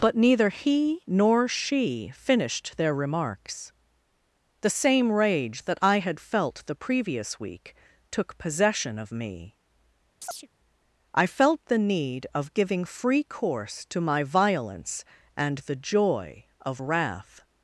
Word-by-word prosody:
"But 225 +1 +4
neither 230 -2 +6
he 295 - 0
nor 220 +6 +4
she 185 - -1
finished 250 - 0
their 160 -2 +1
remarks. 140 - -4 0.9
The 210 - +3
same 260 0 +4
rage 170 - +1
that 175 - -2
I 200 +2 +5
had 175 -6 -4
felt 210 -7 -2
the 150 - -5
previous 170 - -3
week 90 -5 -13 0.3
took - - -4
possession 165 - +1
of 110 -1 -10
me. 105 -5 -10 1.6
I - - +6
felt 285 - +3
the 240 -2 +2
need 150 -11 -1
of 145 +1 -4
giving 195 -3 0
free 255 - +1
course - - -5
to 180 - -4
my 150 -3 +1
violence 145 - 0 0.3
and 145 -1 -1
'the 145 0 -6
joy 175 - 0 0.2
of 135 0 -7
wrath. 160 +4 -3
175 Hz, 130 wpm, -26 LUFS, 135-220 Hz, 1.6 s, neither